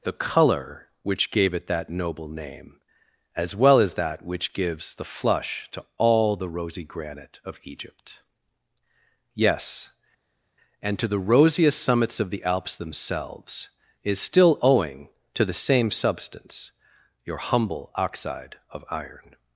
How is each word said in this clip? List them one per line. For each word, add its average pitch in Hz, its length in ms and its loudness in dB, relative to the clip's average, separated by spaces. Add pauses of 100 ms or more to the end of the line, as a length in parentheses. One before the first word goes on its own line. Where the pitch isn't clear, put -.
The 92 100 -4
colour 78 720 0 (160)
which 98 260 -2
gave 98 240 2
it 87 140 -4
that 85 240 -2
noble 82 360 -4
name, 73 500 -12 (580)
as 85 200 -4
well 131 220 6
as 104 160 4
that 80 320 -6
which 90 280 -6
gives 85 420 -4
the - 100 -10
flush - 680 -2
to - 120 -12 (140)
all 113 360 4
the 92 140 -6
rosy 85 340 -6
granite 73 640 -12
of - 180 -10
Egypt - 580 -16 (1120)
yes, - 580 0 (920)
and 104 180 -2
to 113 80 0
the 101 100 0
rosiest 143 640 4
summits 120 380 0
of 95 100 -2
the 98 140 -6
Alps 90 320 -2
themselves - 920 -6 (340)
is 101 160 0
still 175 420 6
owing 80 460 4 (260)
to 117 120 2
the 92 80 -4
same 120 360 2
substance - 840 -4 (520)
your 80 140 -8
humble 98 580 -2
oxide 67 640 -6 (140)
of 73 180 -12
iron. 73 460 -12 (200)